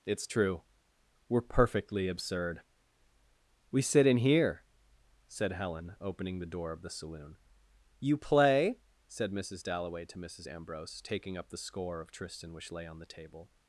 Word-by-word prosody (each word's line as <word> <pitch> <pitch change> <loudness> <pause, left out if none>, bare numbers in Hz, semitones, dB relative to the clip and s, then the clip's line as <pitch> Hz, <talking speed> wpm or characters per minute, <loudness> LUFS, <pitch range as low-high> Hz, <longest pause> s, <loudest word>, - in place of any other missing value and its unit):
It's 105 - -2
true. 95 -6 +1 0.7
We're 120 0 +3
perfectly 105 -6 +2
absurd." 90 -1 -3 1.1
"We 135 +2 +3
sit 140 +2 +7
in 125 -2 +8
here," 140 +7 +5 0.6
said - - -2
Helen, 85 -1 -7
opening 95 -1 -6
the 85 -2 -10
door 85 -2 -5
of 80 - -10
the - - -11
saloon. 75 -1 -11 0.6
"You 145 +3 +2
play?" 145 - +6 0.3
said 100 - -4
Missus 95 -2 -6
Dalloway 85 -1 -5
to 85 - -16
Missus 85 -1 -12
Ambrose, 80 -1 -11
taking 95 -1 -6
up 85 - -10
the - - -11
score 90 -3 -6
of 80 - -13
Tristan 85 0 -11
which 80 - -12
lay 85 0 -9
on 80 0 -14
the 85 - -15
table. 80 +1 -17
90 Hz, 160 wpm, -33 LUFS, 85-110 Hz, 1.1 s, in